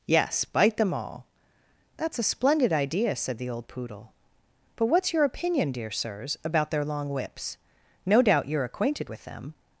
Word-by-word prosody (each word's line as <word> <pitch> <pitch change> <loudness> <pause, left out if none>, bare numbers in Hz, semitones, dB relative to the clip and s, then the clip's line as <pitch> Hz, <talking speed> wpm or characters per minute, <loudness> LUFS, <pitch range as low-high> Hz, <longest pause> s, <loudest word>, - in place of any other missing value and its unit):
"Yes, - - +3
bite 215 0 +3
them 210 -5 +2
all - - -7 0.7
that's 320 -4 -3
a 235 - -1
splendid 265 - +3
idea," 160 +8 +1
said 125 -2 -3
the 125 0 -5
old 120 -1 -7
poodle. 115 -3 -11 0.6
"But 225 - +2
what's 355 +7 +3
your 310 -2 +4
opinion, 285 - 0
dear 115 -3 -6
sirs, 110 +6 -4
about 155 -1 +1
their 150 -2 0
long 145 -1 -4
whips? 135 -2 -5 0.5
No 215 +6 +7
doubt 190 - +4
you're 150 0 -1
acquainted 270 - -2
with - - -11
them!" - - -11
155 Hz, 170 wpm, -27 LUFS, -, 0.7 s, No